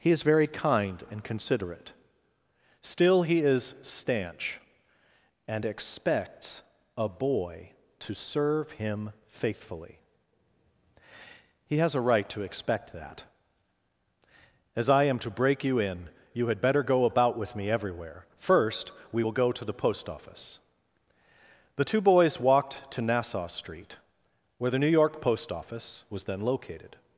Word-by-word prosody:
"He 165 - +3
is 165 -3 +4
very 155 0 +6
kind 100 - 0
and 105 0 -10
considerate. 95 -6 -4 0.9
Still 180 +1 +5
he 170 -1 +3
is 135 -4 +2
stanch, - - -2 0.9
and 110 0 -4
expects 110 -2 -3 0.3
a 110 - 0
boy 90 -5 -4 0.3
to - - -9
serve 150 +1 -1
him 105 0 -6
faithfully." 110 -1 -7 1.7
"He 150 - -1
has 165 -1 +3
a 125 -3 0
right 110 -5 +4
to 105 - -7
expect 95 - -4
that." - - -14 1.5
"As 120 +3 0
I 140 0 +7
am 135 -4 +2
to 115 -1 -8
break 135 +2 +3
you 130 -2 +1
in, 90 -6 -3 0.2
you 120 0 -1
had 110 -3 -1
better 135 +3 +4
go 130 -2 +3
about 120 0 +3
with 105 -2 -7
me 100 0 -5
everywhere. 95 -7 -5
First, - - +3 0.2
we 115 +1 0
will 110 -1 0
go 125 -2 +2
to - - -6
the - - -8
post - - -1
office." - - -11 1.1
The 140 - 0
two 220 0 +3
boys 180 -6 +6
walked 135 +1 +3
to 125 - -4
Nassau 115 -6 0
Street, 80 -2 -11 0.6
where 125 +1 0
the 135 +3 +1
New 160 +2 +5
York 155 0 +4
post 120 -6 0
office 115 0 -8
was 100 -2 -7
then 95 +1 -6
located. 125 +2 -5
120 Hz, 140 wpm, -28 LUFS, 105-140 Hz, 1.7 s, I